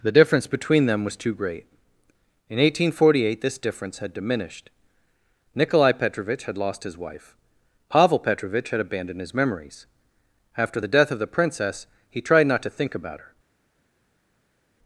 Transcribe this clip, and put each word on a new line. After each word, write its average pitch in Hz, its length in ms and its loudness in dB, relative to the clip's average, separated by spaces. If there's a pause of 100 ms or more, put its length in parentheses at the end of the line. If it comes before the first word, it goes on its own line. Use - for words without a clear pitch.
The 110 80 0
difference 147 360 6
between 151 400 2
them 104 160 0
was 101 120 -6
too 113 200 -4
great. 90 320 -8 (840)
In 110 80 -6
eighteen 156 340 2
forty 156 240 4
eight 113 240 -2
this - 180 -6
difference 101 400 -8
had 95 160 -10
diminished; 104 560 -6 (840)
Nikolai 143 380 4
Petrovich 113 540 -4
had 98 120 -8
lost 98 260 -6
his 85 140 -10
wife, 78 380 -14 (520)
Pavel 165 300 4
Petrovich 107 540 -4
had 117 80 -2
abandoned 90 400 -6
his 90 160 -12
memories; 101 500 -4 (720)
after 117 240 -2
the 104 80 -6
death 139 240 2
of 113 80 -6
the 107 160 -6
princess 143 500 -2 (260)
he 123 100 -6
tried 160 240 4
not 127 160 0
to - 80 -8
think - 240 -6
about 82 280 -10
her. - 120 -20 (1500)